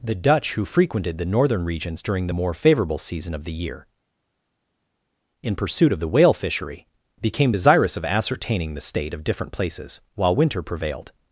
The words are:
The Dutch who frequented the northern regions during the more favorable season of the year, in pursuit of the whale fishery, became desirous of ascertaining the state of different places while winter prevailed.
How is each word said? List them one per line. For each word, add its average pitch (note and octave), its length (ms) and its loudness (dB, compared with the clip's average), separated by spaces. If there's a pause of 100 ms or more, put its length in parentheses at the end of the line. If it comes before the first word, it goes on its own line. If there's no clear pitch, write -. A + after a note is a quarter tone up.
The A2+ 120 -4
Dutch C#3 380 0
who G#2 120 -2
frequented F#2 540 0
the E2+ 80 -2
northern A2 360 2
regions E2+ 380 -4
during F#2 240 -2
the F2 80 -2
more F2 240 0
favorable G#2 440 4
season D#2+ 360 -4
of D2+ 80 -8
the D#2+ 100 -8
year, D#2+ 360 -8 (1500)
in G#2+ 120 -2
pursuit A#2 360 2
of F2 80 0
the D#2+ 100 -2
whale C#3 260 6
fishery, D2+ 520 -8 (360)
became A#2+ 300 2
desirous A2 460 4
of E2 80 -6
ascertaining F2+ 720 -2
the C#2+ 60 -8
state D#2 340 -2
of D2+ 80 -10
different - 300 -4
places - 480 -6 (160)
while F#2 200 4
winter C3 280 2
prevailed. D#2 500 -6 (200)